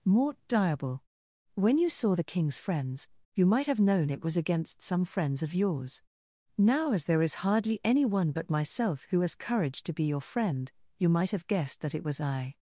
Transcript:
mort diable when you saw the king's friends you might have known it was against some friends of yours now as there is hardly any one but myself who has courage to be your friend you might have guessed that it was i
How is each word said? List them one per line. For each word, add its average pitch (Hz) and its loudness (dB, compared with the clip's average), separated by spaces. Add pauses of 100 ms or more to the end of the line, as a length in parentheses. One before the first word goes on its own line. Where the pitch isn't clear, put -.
mort 254 2 (120)
diable 151 -2 (500)
when 214 2
you 339 2
saw 208 0
the 170 0
king's 156 -2
friends 139 -4 (240)
you 185 4
might 240 2
have 254 0
known 196 4
it 139 -4
was 160 -2
against 165 -2
some 180 0
friends 143 -2
of 156 -6
yours 165 -2 (540)
now 269 2
as 175 0
there 160 2
is 160 -2
hardly 214 0
any 262 2
one 190 0
but 160 -6
myself 151 -2
who 180 2
has 175 -2
courage 185 -2
to 165 -4
be 156 -2
your 147 0
friend 139 -4 (280)
you 175 2
might 170 2
have 185 -6
guessed 160 -2
that 147 -4
it 165 -6
was 151 -4
i 135 -4 (240)